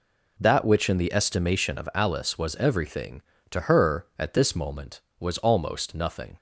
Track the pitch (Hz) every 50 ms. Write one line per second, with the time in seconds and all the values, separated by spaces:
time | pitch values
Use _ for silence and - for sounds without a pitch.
0 | _ _ _ _ _ _ _ - 101 107 127 - - 110 107 104 - - 95 90
1 | 85 80 - 104 - - - 95 87 87 95 - - - 76 73 78 78 - 95
2 | 107 98 80 69 - - - - 82 78 - - 110 147 123 90 78 - - 73
3 | 58 50 60 - _ _ _ _ _ _ - 92 - - 165 160 98 78 73 87
4 | - _ _ - - - - - 139 - - 87 76 71 71 71 69 65 - -
5 | _ _ _ _ 87 90 85 - - 113 117 95 76 - - - - - - 80
6 | 82 78 - - 60 50 50 -